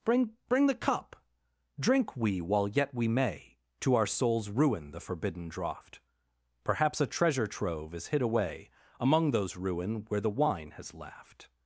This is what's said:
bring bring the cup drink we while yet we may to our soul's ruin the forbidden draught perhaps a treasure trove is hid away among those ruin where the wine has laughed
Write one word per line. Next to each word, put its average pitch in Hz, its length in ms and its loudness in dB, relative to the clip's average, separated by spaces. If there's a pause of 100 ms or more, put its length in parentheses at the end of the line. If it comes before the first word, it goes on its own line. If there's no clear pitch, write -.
bring 240 300 2 (160)
bring 269 160 4
the 277 100 2
cup - 480 -4 (560)
drink 233 380 2
we 104 240 2
while 101 260 2
yet 135 260 0
we 120 140 0
may 117 500 -2 (240)
to 131 140 4
our 110 120 4
soul's 113 420 0
ruin 101 420 0
the 78 80 -10
forbidden 85 480 -4
draught 82 520 -8 (640)
perhaps 143 380 2
a 135 60 2
treasure 131 400 2
trove 82 460 -4
is 85 140 -8
hid 147 140 0
away 101 500 0 (280)
among 151 320 2
those 101 260 -2
ruin 92 520 -4
where 104 120 -2
the 107 80 0
wine 101 420 -2
has - 220 -14
laughed - 560 -18 (160)